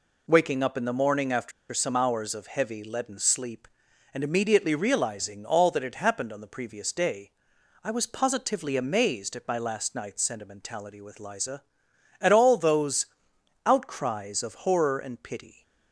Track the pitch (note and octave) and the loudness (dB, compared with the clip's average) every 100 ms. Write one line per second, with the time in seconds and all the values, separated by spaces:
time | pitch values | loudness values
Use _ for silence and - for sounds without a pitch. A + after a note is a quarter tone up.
0 | _ _ - E3 D#3+ C3+ C3 C3+ A#2+ B2+ | _ _ 4 4 4 -2 0 0 -4 0
1 | C#3 C#3+ C3+ B2 - - _ A#2+ C#3 B2 | 2 2 0 -2 -4 -20 _ -4 0 2
2 | B2+ A#2 G#2+ G#2+ - - B2 A2 G#2+ A#2 | 2 0 -4 -10 -8 -4 -4 -4 -8 -8
3 | A#2+ G2 - - B2 A2+ _ _ _ _ | -8 -2 0 0 -2 -10 _ _ _ _
4 | _ C3+ C#3+ F3+ G#3 G#3 E3 D3+ G#3+ C4 | _ -6 0 0 4 4 4 0 2 2
5 | A#2+ G2+ G#2 G2+ G#2 E3 F3+ D#3 B2+ - | 0 -4 -8 -10 0 4 4 2 -4 -2
6 | G3 A3+ A#2 G#2 G#2 - A#2 G#2 G2+ - | -2 0 -8 -10 -14 -10 -10 -8 -8 -2
7 | F3 G2+ G2+ _ _ _ _ _ - A#3 | -4 -4 -14 _ _ _ _ _ -6 -4
8 | - - C4 C4 - G3+ C#3+ C3 B2+ G3 | -4 0 0 0 -4 -6 -2 -2 0 2
9 | A#3 A2 G2 A#2+ - A#2+ A#2 A2 - B2 | 2 0 -8 -8 -6 -4 -4 -4 -6 -6
10 | G#2 - - A2+ G2+ G2+ - A2+ G#2 G#2 | -10 -6 -6 -6 -14 -16 -12 -12 -12 -14
11 | G2+ G2+ G2+ G2+ B2+ C#3 _ _ _ _ | -18 -14 -14 -8 -8 -8 _ _ _ _
12 | _ _ F#3 G#3+ B3+ A3+ E3 D#3 D3 B2+ | _ _ 6 8 8 6 4 4 2 -2
13 | - _ _ _ _ _ G#3+ C4 - - | -6 _ _ _ _ _ 2 2 2 -6
14 | C3+ G#2+ G2+ G2+ A2+ - F#3 F3+ D3 C3+ | -4 -4 -6 -6 -6 -4 2 4 4 0
15 | C3+ A#2+ - A#2+ - _ _ _ _ | -6 -12 -10 -10 -10 _ _ _ _